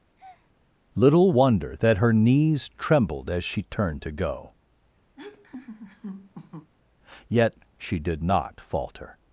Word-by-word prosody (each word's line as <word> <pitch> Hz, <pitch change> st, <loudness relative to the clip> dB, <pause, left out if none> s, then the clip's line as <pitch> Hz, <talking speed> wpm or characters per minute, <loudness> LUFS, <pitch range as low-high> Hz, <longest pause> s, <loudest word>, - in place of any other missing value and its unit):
Little 170 Hz, +8 st, +6 dB
wonder 130 Hz, -, +2 dB
that 115 Hz, -1 st, +3 dB
her 120 Hz, -1 st, +3 dB
knees 130 Hz, +6 st, +3 dB
trembled 85 Hz, -, -1 dB
as 90 Hz, 0 st, -4 dB
she 105 Hz, -, -5 dB
turned 85 Hz, -10 st, -5 dB
to 80 Hz, -, -10 dB
go. 75 Hz, -, -7 dB, 2.7 s
Yet 115 Hz, 0 st, +2 dB, 0.2 s
she 85 Hz, -, -6 dB
did 80 Hz, 0 st, -6 dB
not 95 Hz, +4 st, -2 dB
falter. -, -, -9 dB
110 Hz, 105 wpm, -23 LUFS, 90-130 Hz, 2.7 s, Little